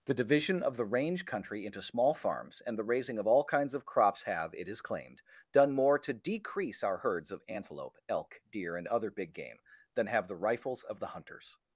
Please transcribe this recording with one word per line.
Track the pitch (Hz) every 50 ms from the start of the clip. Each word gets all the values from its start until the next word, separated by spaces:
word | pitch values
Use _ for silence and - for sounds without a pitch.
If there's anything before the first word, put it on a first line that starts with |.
| _
The | - 131
division | 110 120 107 147 - - - 185 175 -
of | 139 127
the | 123 117
range | 101 113 123 143 165 180 180 185
country | - - 104 95 - 104 107 95
into | 104 98 98
small | 95 - - 120 120 143 156
farms | - - 95 76 60 62 - - - -
and | 120 113
the | 104 104
raising | 110 120 127 123 131 120 107
of | 95
all | 107 117 139 143
kinds | - 160 143 143 139 131
of | 139 -
crops | - - 127 107 101 101 - -
have, | 110 95 82 82 82 -
it | - 87
is | 85 101 -
claimed, | - - 110 80 64 64 65 - _ _ - - _ _ -
done | 139 139 143 139
more | 135 131 143 143 139
to | - -
decrease | 127 113 - 170 214 220 - - - 196 190 127 95 - -
our | 101 95
herds | 87 - 123 95 85 78 -
of | 98 - _
antelope, | - 80 90 - - 78 71 65 64 _ _ _ -
elk, | 104 80 - _ - - _ _
deer | - 107 90 85 85
and | 87 85
other | - 117 117 113 101
big | 101 104 92 80
game | 76 85 71 60 57 _ _ - - - _ _ _
than | 123 110
have | 101 117 113 90
the | 90 98
rifles | 82 92 107 120 120 - 135 127 -
of | - - 107 98
the | 101
hunters. | - - 90 - - - - - - - _ _ _ _